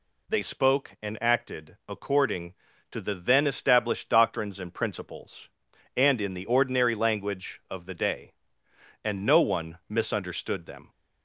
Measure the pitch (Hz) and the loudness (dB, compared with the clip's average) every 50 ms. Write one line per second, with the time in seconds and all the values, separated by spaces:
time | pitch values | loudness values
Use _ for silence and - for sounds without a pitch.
0 | _ _ _ _ _ _ 110 107 101 - - _ 131 131 135 143 _ - - _ | _ _ _ _ _ _ -2 -2 -2 -4 -2 _ 4 4 4 2 _ -8 -16 _
1 | - 104 107 - 113 117 120 120 - - 92 80 80 80 98 _ _ - 101 - | -8 -6 -6 0 2 2 2 2 0 -8 -10 -10 -10 -14 -20 _ _ -12 -10 -10
2 | - - 139 143 139 117 101 90 85 87 - _ _ _ _ _ _ _ - 117 | -4 0 2 2 2 2 0 -4 -6 -8 -12 _ _ _ _ _ _ _ -10 -6
3 | 92 101 101 90 87 113 127 139 151 147 - - - 135 127 123 110 120 113 - | -4 -4 -4 -4 2 2 4 4 4 0 -4 0 4 4 4 6 4 2 -2 -2
4 | - _ 120 113 113 - - 117 107 101 95 98 92 87 _ - 120 107 92 - | -2 _ 6 6 6 4 2 -6 -6 -6 -6 -6 -8 -8 _ -4 -4 -4 -4 -8
5 | 85 - - - - - - - - _ _ _ _ _ _ _ _ _ _ 123 | -10 -10 -12 -12 -12 -14 -18 -18 -20 _ _ _ _ _ _ _ _ _ _ 2
6 | 135 143 135 107 101 98 92 90 95 107 120 131 135 127 127 127 123 120 113 104 | 2 2 2 2 -2 -2 -2 -6 -2 2 2 2 2 2 2 0 2 0 2 2
7 | 110 113 110 104 95 101 101 92 - - - - _ _ 95 92 85 90 92 82 | 0 0 0 0 -2 -4 -4 -4 -8 -14 -14 -16 _ _ -10 -8 -8 -10 -4 -2
8 | 104 101 82 78 78 73 _ _ _ _ _ _ _ _ _ _ - - _ _ | -2 -2 -2 -4 -10 -20 _ _ _ _ _ _ _ _ _ _ -20 -20 _ _
9 | _ 110 104 98 98 120 147 170 151 113 95 85 80 82 82 - _ _ 107 113 | _ -4 -4 -2 2 4 4 4 4 4 0 -2 -2 -6 -12 -16 _ _ -2 -2
10 | 110 - 120 104 92 90 87 - - - 104 92 82 80 69 67 - - _ _ | 0 0 -2 -2 -2 -4 -8 -6 -4 -4 -6 -6 -6 -12 -16 -16 -18 -20 _ _
11 | _ _ _ _ | _ _ _ _